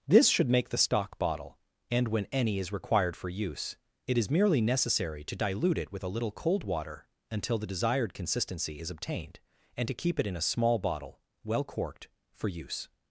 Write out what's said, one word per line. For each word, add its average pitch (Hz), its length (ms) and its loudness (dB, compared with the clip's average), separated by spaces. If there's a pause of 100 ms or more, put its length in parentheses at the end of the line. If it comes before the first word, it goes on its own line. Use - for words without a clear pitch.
This 160 200 10
should 143 220 4
make 123 200 4
the 123 100 -2
stock - 400 0
bottle, 78 400 -2 (320)
and 123 160 2
when 107 240 0
any 117 260 0
is 92 140 -2
required 95 440 2
for - 140 -6
use, 90 480 -4 (300)
it 123 100 2
is 107 140 0
merely 175 280 4
necessary 107 640 0
to - 120 -8
dilute 110 420 0
it 80 140 -4
with 95 120 -6
a 92 60 -2
little 110 220 -2
cold 180 320 -2
water 78 440 -4 (220)
until 110 300 -2
the 101 80 -4
desired 113 460 0
consistency - 640 -4
is 82 100 -6
obtained, 85 500 -8 (380)
and 117 100 -2
to 127 60 -4
keep - 260 0
it 117 80 0
in 92 80 -2
a 85 60 -4
small 117 380 2
bottle, 76 420 -4 (220)
well 113 200 0
corked, - 460 -6 (220)
for - 180 -4
use. - 400 -8 (200)